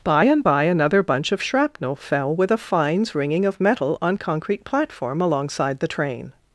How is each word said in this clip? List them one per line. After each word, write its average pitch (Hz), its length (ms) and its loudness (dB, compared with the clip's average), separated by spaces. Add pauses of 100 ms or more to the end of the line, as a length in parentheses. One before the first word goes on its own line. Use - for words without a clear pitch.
By 156 220 4
and 294 220 4
by 143 220 2
another 170 360 2
bunch 143 300 -2
of 202 100 -2
shrapnel 262 540 -2
fell 143 400 -2
with 190 160 0
a 226 80 4
fines 175 560 0
ringing 156 320 0
of 196 120 -2
metal 190 400 0
on 185 200 -2
concrete 170 440 -4
platform 175 600 -4
alongside 139 560 -2
the 160 80 -2
train. 131 480 -6 (200)